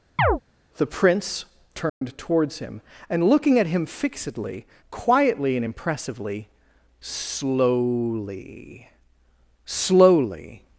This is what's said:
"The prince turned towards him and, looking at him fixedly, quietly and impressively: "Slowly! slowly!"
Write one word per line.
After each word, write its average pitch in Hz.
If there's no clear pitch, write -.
"The 147
prince -
turned 135
towards 160
him 113
and, 170
looking 269
at 196
him 165
fixedly, 110
quietly 233
and 117
impressively: 113
"Slowly! 123
slowly!" 147